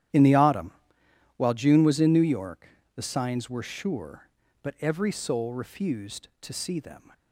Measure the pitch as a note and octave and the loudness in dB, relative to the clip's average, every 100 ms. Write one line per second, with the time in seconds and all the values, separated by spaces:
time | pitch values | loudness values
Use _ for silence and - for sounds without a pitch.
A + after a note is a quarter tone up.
0 | _ D#3 C#3 C#3 D3 A2 E2 _ _ _ | _ 6 6 8 4 2 -8 _ _ _
1 | _ _ _ _ B2 A2+ C#3 D3+ D#3 C#3+ | _ _ _ _ -2 0 4 6 6 4
2 | D#3 E3 E3 A#2 F#2 E2 - _ _ - | 2 4 2 -2 -6 -14 -20 _ _ -14
3 | - C#3 B2 B2 A#2 B2 - - G3+ C3+ | -8 -6 -4 -6 -8 -10 -10 -8 -8 -8
4 | D#2 - _ _ _ _ C#3+ - D3+ D#3+ | -10 -18 _ _ _ _ -12 -6 -6 -2
5 | G#3 - - B2 A#2 B2 - - G3 A2+ | -4 -6 -4 -4 -4 -8 -12 -8 -6 -6
6 | G2+ - _ _ - - - F3 - - | -8 -16 _ _ -14 -10 -8 -8 -10 -20
7 | _ _ _ | _ _ _